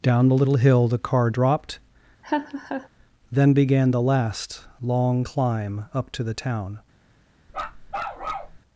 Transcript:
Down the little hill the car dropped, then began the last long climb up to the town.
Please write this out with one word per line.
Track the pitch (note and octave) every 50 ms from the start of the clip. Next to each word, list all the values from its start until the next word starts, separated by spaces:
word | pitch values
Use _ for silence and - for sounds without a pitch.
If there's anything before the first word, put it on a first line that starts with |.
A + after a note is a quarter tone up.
| -
Down | C3 A#2+ A#2+ B2+ C3
the | C3
little | C3 C#3 C3 C#3
hill | B2 A#2 C#3 B2+ B2 A#2+
the | A#2 B2
car | A#2+ - - C3+ B2 A#2+
dropped, | A#2 A2 B2 B2+ C3 D3 D3+ - - - - _ _ _ _ _ _ _ _ - - D4+ D4 C#4+ - - C#4 - - C#4 C4 - - _ _ _ _ _ _ _ _
then | A#2 C3+ C#3 C#3+ C#3
began | C#3+ C#3+ C3 C#3 C3+ C3 B2+
the | B2 A#2+
last | A#2+ C3 C3+ C3 A#2 A2 G#2 - - - - - - - _ -
long | A#2 A#2+ B2 B2 B2 B2+ B2 B2
climb | B2 - - C#3 C3 B2 A2+ A2 G#2 G2+ G2+ G#2 G#2 -
up | - C3+ A#2+ -
to | - - A#2
the | A2+ A2
town. | - - C3+ A#2+ A2 G2 F#2 G#2 G#2+ _ _ _ _ _ _ _ _ _ _ _ _ _ _ - - - - - - - - - - - - - - - C6+ - G5+ - - - - _ _ _